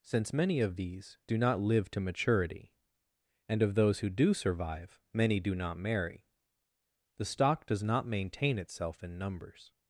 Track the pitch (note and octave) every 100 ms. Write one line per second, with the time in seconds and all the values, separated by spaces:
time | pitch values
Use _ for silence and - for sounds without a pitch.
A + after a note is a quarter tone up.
0 | - A#2 A2 C#3 F#3 D#3 G#2+ F2+ F#2 F#2
1 | - - - A2+ A#2+ G2+ G2+ A2+ F#2+ G#2
2 | F#2 F2 - A2 E2+ F2+ - _ _ _
3 | _ _ _ _ - A2 G#2+ G2+ G#2+ G2
4 | G2+ F#2+ F3 G3+ G2 F2 E2 D#2+ F2 _
5 | _ A2+ A2+ G#2 F#2+ F2+ F2 E2+ G2+ A2
6 | E2+ - _ _ _ _ _ _ _ _
7 | _ - G#2+ - C3+ D#3 - G#2 G#2+ A#2+
8 | B2 G#2 F#2+ - C#3+ A2+ F2 - E2+ -
9 | F2+ F2 G2 F2+ - - - _